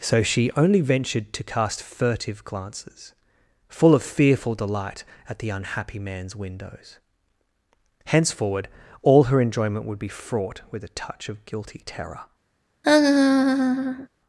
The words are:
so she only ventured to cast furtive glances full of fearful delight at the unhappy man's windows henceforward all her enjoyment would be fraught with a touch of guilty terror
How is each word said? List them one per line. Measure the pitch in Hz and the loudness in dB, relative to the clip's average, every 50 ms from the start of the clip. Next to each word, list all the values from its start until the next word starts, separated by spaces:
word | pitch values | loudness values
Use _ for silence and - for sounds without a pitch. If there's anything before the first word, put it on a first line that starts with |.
| - | 0
so | - - 113 104 | 2 2 2 2
she | - - 120 117 127 - | 2 2 2 0 0 2
only | 139 151 185 208 196 | 2 4 4 4 2
ventured | 151 127 135 131 127 - - 117 107 - - | 2 2 0 0 0 -4 -4 -6 -6 -6 -12
to | - - | -12 -12
cast | - - 120 110 101 - - - | -6 -2 -2 -2 -2 -4 -8 -12
furtive | - - - 135 120 113 - - - 104 104 - | -16 -6 -2 -2 0 0 -2 -6 -10 -10 -12 -12
glances | - - 98 95 101 - - - - _ - - - _ _ _ _ _ _ _ _ _ _ _ _ | -10 -10 -10 -10 -10 -14 -16 -16 -18 _ -20 -20 -20 _ _ _ _ _ _ _ _ _ _ _ _
full | - - 160 165 156 | 0 6 6 8 8
of | 127 | 6
fearful | - - - - 147 139 135 - - 120 113 | 4 -2 0 4 4 4 4 2 0 -6 -4
delight | 107 107 101 104 101 98 101 - - - - - - _ - | -4 -4 -4 -4 -6 -6 -8 -12 -14 -20 -20 -20 -20 _ -14
at | 113 - | -12 -8
the | - 110 | -8 -8
unhappy | 101 98 95 - - 107 101 - - 104 | -6 -8 -8 -8 -8 -8 -8 -8 -10 -10
man's | 98 98 95 92 92 92 - | -10 -8 -8 -10 -10 -12 -12
windows | 98 98 92 92 95 101 95 - - - - - _ _ _ _ _ _ _ _ _ _ _ _ _ _ _ _ _ _ _ _ _ _ | -10 -10 -10 -10 -12 -14 -16 -16 -18 -20 -20 -20 _ _ _ _ _ _ _ _ _ _ _ _ _ _ _ _ _ _ _ _ _ _
henceforward | - - 160 170 - - - 113 101 98 98 98 - - - - - - - - | 2 2 2 2 2 -2 -4 -4 -2 -2 -4 -6 -8 -18 -20 -20 -20 -20 0 4
all | 143 135 143 139 | 8 8 8 8
her | 120 135 131 | 6 2 2
enjoyment | 123 117 107 120 107 107 104 107 107 | 2 2 0 -2 -2 -2 -2 -4 -6
would | 107 104 101 | -8 -10 -8
be | 107 | -10
fraught | 98 - - - - 127 110 95 95 - - - - | -12 -12 -14 -10 -6 -4 -4 -4 -6 -10 -16 -16 -12
with | - 107 - | -12 -12 -12
a | - _ | -12 _
touch | - - - - _ - - | -14 -12 -12 -14 _ -12 -14
of | 107 104 _ | -14 -14 _
guilty | - - 107 104 - - - _ | -12 -12 -12 -12 -12 -18 -18 _
terror | - - - 85 82 82 - - _ _ _ _ _ _ _ _ _ _ _ _ 294 302 302 294 277 285 277 277 269 269 269 262 269 262 269 262 254 254 262 269 262 254 262 269 _ _ _ _ | -14 -12 -12 -12 -12 -12 -16 -16 _ _ _ _ _ _ _ _ _ _ _ _ 4 4 6 6 6 4 4 4 4 4 4 4 2 2 2 2 0 0 0 -2 -6 -6 -8 -12 _ _ _ _